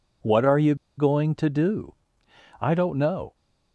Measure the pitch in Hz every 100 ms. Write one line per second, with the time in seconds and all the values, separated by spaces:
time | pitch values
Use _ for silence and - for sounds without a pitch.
0 | _ _ 113 107 135 143 151 143 _ -
1 | 143 147 151 151 156 143 170 214 71 _
2 | _ _ _ - - - 120 170 180 139
3 | 147 185 - _ _ _ _